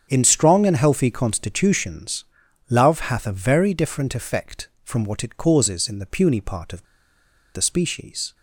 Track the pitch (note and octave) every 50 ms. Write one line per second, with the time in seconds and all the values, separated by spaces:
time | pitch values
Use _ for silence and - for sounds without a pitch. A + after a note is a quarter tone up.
0 | _ _ C3+ C3 A#2+ - - - - D#3 F3 G3+ G#3 G3 E3+ A#2 C#3+ D3+ C3+ -
1 | C3+ A#2+ - - B2+ A2+ - - - G#2+ - - - G3+ F#3 - - F#2+ D#2+ -
2 | - - - - - _ _ _ _ _ _ _ _ _ A#2+ A#2+ B2+ D3+ E3 -
3 | - - B2 A2+ - G#2+ G2 F#2+ F#2 B2+ C#3 D#3+ F#3+ G#3 F#3 D#3+ D#3+ - - -
4 | C#3 B2+ - A#2+ - - - F#2+ - - - - - _ _ _ _ - - A#2+
5 | G#2+ G2 G#2+ - - A#2+ - - - E3 D#3+ D3 A2 G#2 F#2+ E2+ - - G#2+ G2+
6 | G2 - - - F#3+ E3+ B2+ G#2 - - G2+ F2 E2 - - F2+ _ _ _ _
7 | _ _ _ _ _ _ _ _ _ _ _ - - - - F3 F3 - - -
8 | - D#3 - - - - _ _